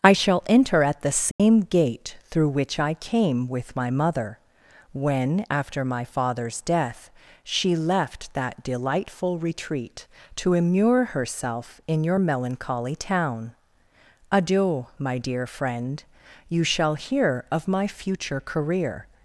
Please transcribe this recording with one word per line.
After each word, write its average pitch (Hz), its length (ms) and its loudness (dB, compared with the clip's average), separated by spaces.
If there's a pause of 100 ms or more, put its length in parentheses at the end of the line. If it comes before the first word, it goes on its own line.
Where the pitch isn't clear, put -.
I 196 100 8
shall 190 340 2
enter 220 340 6
at 143 220 0
the 143 80 0
same 220 500 4
gate 165 540 0 (160)
through 156 180 4
which 139 300 -2
I 151 160 0
came 143 520 0
with 123 280 -6
my 123 160 -2
mother, 135 480 -2 (540)
when, 139 580 0
after 143 320 -2
my 123 220 -4
father's 120 560 -4
death, 156 500 -2 (320)
she - 320 0
left 165 580 -2
that 131 300 -6
delightful 143 760 -4
retreat 160 680 -6 (300)
to 180 160 0
immure 196 520 4
herself 120 800 -6
in 156 200 0
your 180 140 2
melancholy 127 760 -2
town. 131 600 -4 (760)
Adieu, 185 560 2 (120)
my 131 180 -2
dear 123 300 -4
friend: 127 580 -6 (460)
you 170 120 2
shall 156 340 2
hear 160 540 0
of 156 160 -2
my 190 220 -2
future - 540 -6
career. 156 640 -4 (200)